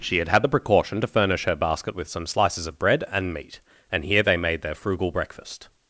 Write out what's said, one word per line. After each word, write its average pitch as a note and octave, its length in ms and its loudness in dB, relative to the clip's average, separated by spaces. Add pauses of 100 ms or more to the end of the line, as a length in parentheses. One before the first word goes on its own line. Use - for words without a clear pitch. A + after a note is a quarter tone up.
She - 160 -2
had E2 120 -2
had G#2+ 140 6
the B2 80 0
precaution G#2 520 2
to A#2+ 60 -2
furnish F#2+ 380 2
her F2 120 0
basket D#2+ 360 -2
with E2+ 160 -10
some E2+ 160 -8
slices F2 420 0
of D2+ 120 -10
bread B2 340 2
and F#2+ 220 -2
meat, C#2+ 260 -14 (320)
and E2 140 -4
here G2+ 160 4
they F#2+ 160 4
made E2 240 -2
their D2+ 140 -6
frugal F#2 360 -2
breakfast. - 600 -8 (200)